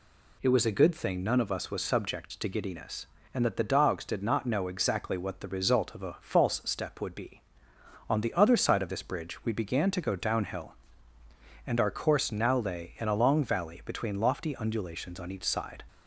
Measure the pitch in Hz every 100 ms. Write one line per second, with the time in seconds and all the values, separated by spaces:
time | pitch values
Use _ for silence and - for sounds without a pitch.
0 | - - - - 131 127 113 101 165 -
1 | 107 92 95 123 101 92 - 95 - 120
2 | 104 85 - - 101 101 95 82 55 -
3 | - - - 123 120 98 104 135 147 92
4 | - 101 101 135 127 107 92 95 - 107
5 | - 92 95 - 95 95 95 120 92 98
6 | 95 - - 180 135 - - - 92 -
7 | 95 90 92 - _ _ - - - -
8 | - 110 117 - 214 247 - 101 90 92
9 | - 90 82 - 120 110 104 131 190 190
10 | 127 95 107 113 98 90 80 - - -
11 | - - - - - - - 117 104 -
12 | - 151 - 107 117 131 104 87 85 -
13 | 107 104 123 151 135 98 82 80 - -
14 | 113 98 113 - 160 139 110 110 90 82
15 | - 90 90 95 - 98 - - - -